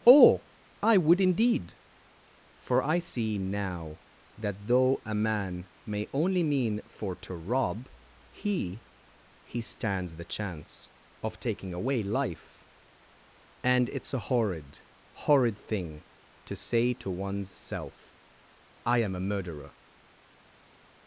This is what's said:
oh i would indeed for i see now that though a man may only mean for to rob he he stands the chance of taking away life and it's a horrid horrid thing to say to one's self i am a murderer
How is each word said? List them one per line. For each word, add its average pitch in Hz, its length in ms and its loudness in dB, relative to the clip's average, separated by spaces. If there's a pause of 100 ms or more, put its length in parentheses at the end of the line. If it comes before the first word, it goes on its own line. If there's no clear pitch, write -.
oh 233 420 8 (360)
i 214 140 4
would 170 240 4
indeed 185 540 2 (800)
for 123 240 0
i 156 160 0
see 113 400 -2
now 95 640 -4 (360)
that 104 320 -6
though 127 380 2
a 107 80 -4
man 104 560 -2 (160)
may 104 260 -4
only 180 300 0
mean 131 460 0
for 95 300 -6
to - 180 -8
rob 104 520 -4 (420)
he 117 540 -4 (600)
he - 180 -6
stands 92 540 -2
the 82 100 -8
chance - 640 -8 (320)
of - 180 -6
taking 98 320 -4
away 110 300 -2
life 101 640 -4 (1000)
and 127 260 2
it's - 220 -6
a 127 220 -2
horrid 85 460 -2 (480)
horrid 127 280 4
thing 85 520 -6 (380)
to 101 100 -6
say 120 380 0
to 101 180 -6
one's 98 420 -4
self - 640 -6 (680)
i 120 140 2
am 101 160 0
a 92 120 -2
murderer 87 460 -4 (1300)